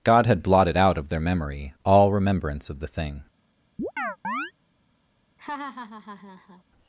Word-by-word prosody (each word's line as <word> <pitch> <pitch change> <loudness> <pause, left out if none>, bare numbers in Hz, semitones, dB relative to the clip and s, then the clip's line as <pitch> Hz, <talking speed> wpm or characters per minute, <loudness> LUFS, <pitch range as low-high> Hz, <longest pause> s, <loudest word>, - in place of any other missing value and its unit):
God 115 0 +6
had 125 - +3
blotted 95 -2 +4
out 95 -1 +4
of 75 -3 -7
their 80 - -3
memory 75 -5 -5
all 100 +1 +7
remembrance 95 -8 -2
of 70 - -14
the - - -9
thing. 75 -4 -9
90 Hz, 105 wpm, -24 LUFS, 75-100 Hz, -, all